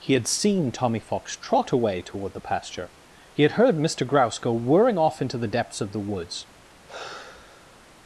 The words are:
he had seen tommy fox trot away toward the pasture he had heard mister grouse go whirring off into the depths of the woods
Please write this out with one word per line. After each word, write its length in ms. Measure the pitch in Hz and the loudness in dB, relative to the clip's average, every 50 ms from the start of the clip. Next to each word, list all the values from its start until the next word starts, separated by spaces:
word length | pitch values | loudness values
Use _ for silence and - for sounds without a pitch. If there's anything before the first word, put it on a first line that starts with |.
| - | 2
he 100 | - | 2
had 140 | 135 127 110 | 2 2 2
seen 460 | - - - - 208 202 190 156 120 | 0 -4 0 0 2 2 2 0 -2
tommy 280 | - - 131 120 113 107 | -2 0 0 0 0 -2
fox 360 | - - 107 95 - - - | -4 -4 -6 -6 -6 -8 -14
trot 360 | - - - - - - - | -14 -4 0 0 0 2 2
away 300 | - 123 117 107 95 90 | 0 2 2 2 0 -2
toward 300 | 87 - - 101 98 92 | -8 -8 -10 -8 -8 -8
the 80 | - 110 | -8 -10
pasture 500 | - - 101 90 - - - - 87 - - - - - - - - - - | -6 -4 -4 -4 -4 -8 -10 -12 -12 -12 -14 -20 -20 -20 -20 -20 -20 -8 2
he 80 | - | 4
had 180 | 147 147 - - | 4 4 6 4
heard 180 | 233 262 175 | 4 4 4
mister 280 | 156 143 165 - - 139 | 2 0 -2 0 -2 -2
grouse 320 | 120 139 143 123 113 - | 2 4 4 4 2 0
go 160 | - - 123 117 | -4 -2 0 0
whirring 440 | 117 117 123 151 185 226 254 214 | 0 2 4 4 6 6 4 4
off 220 | 170 156 156 - - | 2 2 0 0 -2
into 180 | 147 123 - | -6 -4 -4
the 140 | 120 120 107 | -4 -4 -2
depths 300 | 104 120 117 - - - | -2 -2 -2 -4 -6 -6
of 100 | 117 101 | -6 -4
the 80 | 101 110 | -4 -6
woods 460 | 101 101 104 92 85 82 - - - - - - - - - - - - - - - - - - - - - - - - - - - - - - - - - - - | -4 -4 -4 -6 -6 -8 -12 -14 -14 -16 -20 -20 -20 -20 -20 -20 -20 -18 -16 -14 -14 -14 -14 -16 -16 -18 -20 -20 -20 -20 -20 -20 -20 -20 -20 -20 -20 -20 -20 -20 -20